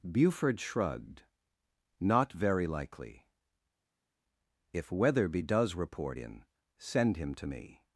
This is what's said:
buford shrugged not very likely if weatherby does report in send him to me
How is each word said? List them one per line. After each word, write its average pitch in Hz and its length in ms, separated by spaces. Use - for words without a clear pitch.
buford 131 560
shrugged 71 640
not 113 340
very 92 320
likely 71 640
if 85 200
weatherby 95 500
does 95 360
report 71 440
in 58 280
send 117 380
him 71 180
to - 120
me - 380